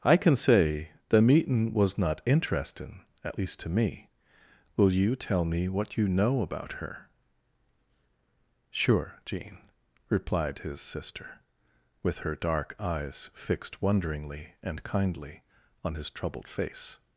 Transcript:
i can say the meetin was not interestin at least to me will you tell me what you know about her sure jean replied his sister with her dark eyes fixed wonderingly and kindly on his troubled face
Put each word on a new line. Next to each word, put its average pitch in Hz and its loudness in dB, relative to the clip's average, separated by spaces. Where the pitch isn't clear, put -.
i 151 6
can 160 4
say 78 4
the 110 8
meetin 117 4
was 101 2
not 80 0
interestin 76 -2
at - -6
least 95 -4
to - -6
me 95 -2
will 98 6
you 101 2
tell 92 0
me 85 0
what 95 -4
you 107 2
know 107 2
about - -6
her - -12
sure - 0
jean - -10
replied 85 -2
his 71 -8
sister - -10
with 87 -2
her 78 -4
dark 80 -4
eyes 76 -6
fixed - -6
wonderingly 76 -2
and 82 -8
kindly 85 -4
on 80 -4
his 76 -8
troubled - -8
face - -8